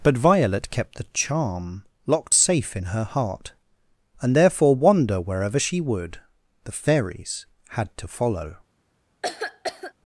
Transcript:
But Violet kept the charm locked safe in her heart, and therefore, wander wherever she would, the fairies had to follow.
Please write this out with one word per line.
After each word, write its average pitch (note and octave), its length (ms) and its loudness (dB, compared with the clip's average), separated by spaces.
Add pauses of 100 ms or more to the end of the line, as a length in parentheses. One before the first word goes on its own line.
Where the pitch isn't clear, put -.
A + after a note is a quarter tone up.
But C#3+ 140 4
Violet B2 540 2
kept - 240 -6
the - 180 -10
charm F#2+ 720 -4 (220)
locked D3+ 280 0
safe - 440 2
in F#2 180 -6
her A2+ 80 -2
heart, G#2+ 480 -4 (680)
and B2+ 160 2
therefore, D#3 380 6
wander C3+ 440 4
wherever G2 400 -2
she F3+ 220 -2
would, F#2+ 380 -4 (460)
the - 80 -12
fairies - 760 -2 (220)
had - 280 -6
to - 100 -12
follow. E2+ 500 -4 (1600)